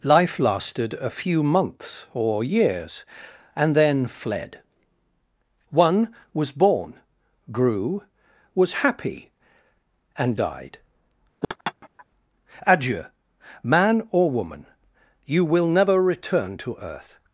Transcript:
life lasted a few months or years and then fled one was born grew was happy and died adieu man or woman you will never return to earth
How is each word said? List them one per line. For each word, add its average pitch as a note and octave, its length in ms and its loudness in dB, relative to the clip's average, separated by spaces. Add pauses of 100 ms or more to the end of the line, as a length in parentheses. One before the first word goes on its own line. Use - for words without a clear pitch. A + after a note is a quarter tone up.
life D#3+ 360 4
lasted A2+ 560 -2
a B2+ 160 -6
few E3 320 -2
months - 680 -2
or A2+ 320 -2
years B2+ 600 -2 (500)
and D3+ 200 2
then D3 320 4
fled - 540 -8 (1080)
one F3 400 2 (240)
was D3+ 180 -2
born C#3+ 440 0 (560)
grew A#2+ 540 0 (500)
was F#3 240 2
happy C4 520 -4 (840)
and B2 200 -2
died C#2+ 420 -6 (1900)
adieu C3 420 0 (540)
man G3+ 480 2
or F3+ 200 2
woman D#2+ 380 -6 (580)
you E3 180 2
will E3+ 240 2
never F#3 340 4
return D#3+ 540 -2
to A2+ 220 -10
earth - 420 -14 (140)